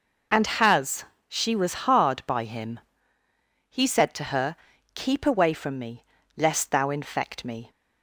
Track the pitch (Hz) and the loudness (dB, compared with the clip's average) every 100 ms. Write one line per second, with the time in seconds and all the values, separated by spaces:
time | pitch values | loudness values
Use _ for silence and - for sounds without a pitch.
0 | _ _ _ 220 214 - 220 170 131 - | _ _ _ 0 2 2 4 4 2 -8
1 | - _ _ - 226 226 180 - - 254 | -12 _ _ -4 -2 0 -2 -2 2 4
2 | 151 127 - 123 113 117 113 117 _ _ | 4 0 -4 -4 -4 -8 -8 -10 _ _
3 | _ _ _ _ _ _ _ - 262 - | _ _ _ _ _ _ _ -2 2 4
4 | 147 - 139 139 135 170 _ _ _ - | 2 0 -4 -2 -2 -6 _ _ _ -8
5 | - 277 294 214 165 156 143 135 117 120 | -2 0 0 2 2 0 -6 -8 -10 -12
6 | _ _ _ - 156 151 - 139 139 143 | _ _ _ 0 0 2 0 0 0 -2
7 | 139 - - - 123 113 120 _ _ _ | -4 -6 -6 -8 -10 -10 -14 _ _ _